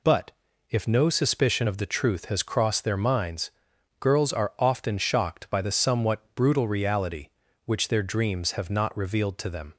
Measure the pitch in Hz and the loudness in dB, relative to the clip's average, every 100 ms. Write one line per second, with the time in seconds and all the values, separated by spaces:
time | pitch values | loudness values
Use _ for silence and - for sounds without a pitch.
0 | 160 113 - _ _ _ _ 110 - 117 | 4 2 0 _ _ _ _ -2 2 2
1 | 160 - 139 - 131 - 113 98 104 - | 2 2 -2 2 0 2 -2 -2 -4 0
2 | 123 92 - 101 - - 110 - 110 98 | 0 0 -2 -4 0 0 2 0 -2 0
3 | 113 127 87 82 - _ _ _ _ _ | 0 0 -2 -6 -10 _ _ _ _ _
4 | 131 143 143 - 104 - 127 127 - 101 | 2 2 2 0 -2 2 0 0 -4 -2
5 | - 123 90 - - 98 98 - - 120 | 0 0 0 -6 -4 -2 -2 0 0 2
6 | 113 110 _ - 131 143 113 104 101 104 | 0 -2 _ 0 2 2 0 0 0 0
7 | 92 80 71 _ _ _ - 110 - 110 | -2 -6 -12 _ _ _ -4 -4 0 0
8 | 95 107 113 90 87 - 90 104 107 - | 0 -2 0 -2 -4 -6 -2 -2 -2 -2
9 | 95 107 104 90 98 85 76 | -2 0 -2 -4 -8 -8 -10